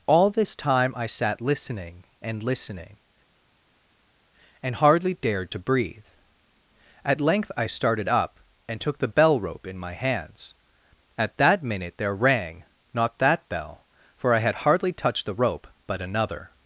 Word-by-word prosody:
All 175 +7 +7
this 215 -1 0
time 130 -2 +2
I 120 - -3
sat 105 0 0
listening 100 -10 -3 0.2
and 110 -1 -6
listening, 105 -6 -5 1.7
and 130 -2 -4
hardly 170 +6 +5
dared 100 - -3
to 105 - -6
breathe. 115 0 -1 1.0
At - - +1
length 180 +8 +2
I 115 -1 0
started 110 -2 0
up - - +1 0.3
and 115 -1 -7
took 150 -1 -3
the 130 - 0
bell 150 +5 +5
rope 95 -1 -9
in 95 0 -10
my 90 0 -9
hands. 120 - -4 0.6
At - - -2
that 200 - +5
minute 95 -8 -5
there 100 -1 -2
rang 105 -8 +1 0.3
not 115 0 -1
that - - +3
bell, - - -8 0.3
for 120 -2 +3
I - - +5
had 115 +6 -1
hardly 180 +4 +4
touched 170 - -1
the - - -5
rope - - -1 0.2
but 95 -3 -5
another! 105 +3 -4
115 Hz, 155 wpm, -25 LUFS, 105-140 Hz, 1.7 s, All